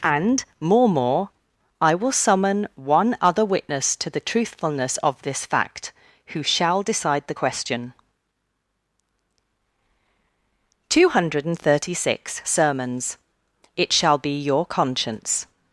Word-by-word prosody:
And 220 - +2 0.2
more 220 +10 +4
more, 135 +4 0 0.5
I 160 0 +4
will 240 +10 -1
summon 200 -3 +2
one 155 - +2
other 180 +5 +4
witness 150 -9 -1
to - - -4
the 150 - -5
truthfulness 155 - -2
of 145 -4 0
this 140 -2 -5
fact, - - -3 0.4
who 160 - -7
shall 175 +6 +2
decide 165 -10 -1
the 155 - -7
question: 125 -3 -4 2.9
two 355 +4 +6
hundred 165 - -1
thirty 150 +4 +1
six - - -8
SERMONS. 130 -6 0 0.6
it - - 0
shall 145 -1 +5
be 145 +1 -4
your 145 +3 0
conscience. 125 -8 -2
155 Hz, 115 wpm, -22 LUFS, 140-195 Hz, 2.9 s, two